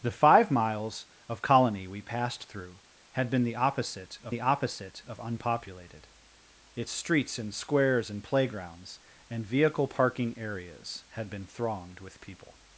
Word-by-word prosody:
The 120 Hz, -, 0 dB
five 180 Hz, -, +8 dB
miles 110 Hz, -1 st, -1 dB, 0.2 s
of 115 Hz, -, -7 dB
Colony 125 Hz, -8 st, +5 dB
we 100 Hz, +2 st, -10 dB
passed 120 Hz, +3 st, -5 dB
through 90 Hz, -3 st, -14 dB, 0.3 s
had 130 Hz, -1 st, -1 dB
been 125 Hz, 0 st, +2 dB
the 115 Hz, -1 st, -2 dB
opposite 120 Hz, -7 st, -2 dB
of 120 Hz, 0 st, -6 dB
the 120 Hz, +1 st, -5 dB
opposite 125 Hz, -7 st, -1 dB
of 120 Hz, -, -12 dB
unpopulated. 115 Hz, -6 st, -6 dB, 0.7 s
Its 120 Hz, -, -6 dB
streets 150 Hz, -8 st, 0 dB
and 105 Hz, -3 st, -7 dB
squares 130 Hz, -2 st, +2 dB
and 105 Hz, -1 st, -8 dB
playgrounds 100 Hz, -8 st, -3 dB, 0.3 s
and 115 Hz, -1 st, -6 dB
vehicle 140 Hz, +4 st, +3 dB
parking 125 Hz, -2 st, 0 dB
areas 100 Hz, -6 st, -9 dB
had 110 Hz, -3 st, -8 dB
been 100 Hz, -1 st, -10 dB
thronged 95 Hz, -4 st, -7 dB
with 95 Hz, 0 st, -17 dB
people. -, -, -19 dB
115 Hz, 150 wpm, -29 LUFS, 100-125 Hz, 0.7 s, five